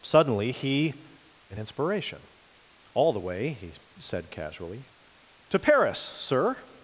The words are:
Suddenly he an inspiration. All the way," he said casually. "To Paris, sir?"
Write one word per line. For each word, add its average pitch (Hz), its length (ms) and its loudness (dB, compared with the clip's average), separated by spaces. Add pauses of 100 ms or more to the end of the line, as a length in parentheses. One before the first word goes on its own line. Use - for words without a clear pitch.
Suddenly 127 500 4
he 139 540 -2 (480)
an 95 80 -10
inspiration. 139 680 -4 (680)
All 147 200 4
the 104 80 -2
way," 92 300 -4
he 95 240 -10 (260)
said 85 320 -6
casually. 87 560 -10 (640)
"To 190 100 0
Paris, 233 400 4
sir?" 170 580 0 (280)